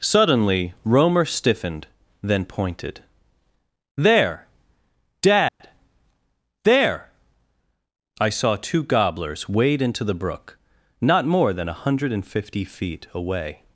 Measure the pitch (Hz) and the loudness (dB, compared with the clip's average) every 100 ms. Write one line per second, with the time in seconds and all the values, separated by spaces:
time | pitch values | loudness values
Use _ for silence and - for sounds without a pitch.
0 | - 208 208 127 104 95 90 - 113 127 | 2 2 4 4 2 2 -2 -6 2 4
1 | 165 175 160 - 127 104 90 78 - _ | 4 2 0 0 0 0 -4 -8 -14 _
2 | _ _ 101 101 92 - 95 85 73 - | _ _ -2 0 -2 -4 -4 -4 -10 -12
3 | _ _ _ _ _ _ _ _ _ - | _ _ _ _ _ _ _ _ _ 0
4 | 180 226 101 78 - _ _ _ _ _ | 2 4 2 -4 -16 _ _ _ _ _
5 | _ _ 190 202 151 _ - _ _ _ | _ _ 2 4 0 _ -20 _ _ _
6 | _ _ _ _ _ _ 208 262 196 82 | _ _ _ _ _ _ 2 4 2 -2
7 | - _ _ _ _ _ _ _ _ _ | -12 _ _ _ _ _ _ _ _ _
8 | _ - 110 - 120 101 - 170 143 120 | _ -2 -2 0 -2 -2 -2 -2 0 0
9 | 98 82 78 76 - 104 135 147 127 113 | 0 -2 -8 -8 -2 2 2 2 -2 -2
10 | 107 90 90 - - - _ _ _ _ | -4 -4 -4 -6 -14 -20 _ _ _ _
11 | 123 180 135 180 123 90 85 85 139 135 | 2 2 2 2 2 0 -6 -4 -2 -2
12 | 139 107 - 107 101 104 92 - 92 80 | -2 -4 -4 -6 -4 -8 -8 -6 -8 -8
13 | - 92 87 92 76 76 _ | -10 -8 -6 -4 -6 -12 _